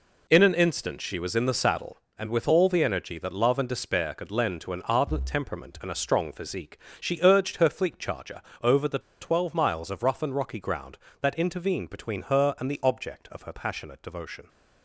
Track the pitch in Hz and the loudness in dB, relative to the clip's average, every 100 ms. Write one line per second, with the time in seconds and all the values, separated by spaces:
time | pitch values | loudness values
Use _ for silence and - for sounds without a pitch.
0 | _ _ _ 165 196 175 170 - - 71 | _ _ _ 8 8 6 2 2 -6 -6
1 | - 90 90 107 123 123 113 82 - - | -6 -4 0 0 0 2 2 0 -6 -16
2 | _ - 110 113 - 160 185 175 135 92 | _ -12 -4 -2 4 4 4 2 2 0
3 | - 85 90 95 117 127 135 123 - 92 | -4 -8 -6 2 2 2 -2 -4 -2 -2
4 | 80 78 85 107 113 87 - 90 - 117 | -2 -6 -4 -2 0 -2 -6 -6 0 0
5 | 143 - - 147 139 92 - - 95 85 | 2 -2 -2 -4 -4 -10 -10 -10 -8 -6
6 | - 120 80 - 82 98 76 - - - | 0 0 0 -8 -8 -8 -10 -18 -20 -12
7 | - 170 180 196 - - 165 - 180 - | -8 4 6 6 2 2 2 2 -4 -2
8 | - 71 - - - - 120 139 143 131 | -8 -6 -10 -16 -18 -2 4 4 2 -4
9 | _ _ - 165 180 160 139 80 82 98 | _ _ -2 0 0 2 2 0 -4 0
10 | 127 123 147 135 135 107 95 80 67 - | 0 0 -2 -2 -4 -6 -4 -4 -6 -18
11 | - _ 139 160 175 175 180 156 85 - | -20 _ -2 0 -2 0 -2 -2 -4 -8
12 | - 98 - 139 143 - 131 143 131 123 | -6 -6 2 2 2 0 -6 0 0 0
13 | - - - - - - 113 - 80 69 | -10 -10 -16 -14 -12 -6 -6 -6 -12 -12
14 | - 85 82 - 73 _ _ _ | -10 -10 -10 -12 -18 _ _ _